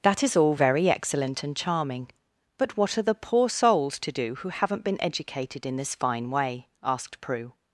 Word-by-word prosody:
"That 200 +4 +4
is 270 -6 +3
all 150 -3 +6
very 145 +4 +4
excellent 135 -5 0
and 145 0 -5
charming, 140 -7 -2 0.5
but 265 -4 -1
what 205 +2 +2
are - - +3
the 220 0 +2
poor 240 +3 +2
souls 215 - +4
to 150 - -4
do 125 -4 -4
who 185 +7 -8
haven't 200 +3 -1
been 195 -2 -2
educated 140 -5 -4
in 130 -1 -4
this 135 0 -3
fine 120 -1 -2
way?" 130 -2 -2
asked 130 -1 -4
Prue. 125 -1 -6
145 Hz, 195 wpm, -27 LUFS, 130-200 Hz, 0.5 s, all